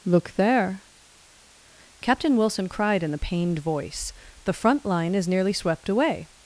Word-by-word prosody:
"Look 175 -3 +2
there!" 195 -2 +2 1.2
Captain 265 +4 +3
Wilson 220 -4 +1
cried 205 -1 0
in 155 - -2
the 150 - -4
pained 175 0 -2
voice. 145 - -4 0.3
"The 190 - +1
front 250 +9 +2
line 175 -1 0
is 195 -3 0
nearly 185 +2 +2
swept 170 -1 -2
away! 260 +11 +1
190 Hz, 150 wpm, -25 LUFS, 170-215 Hz, 1.2 s, Captain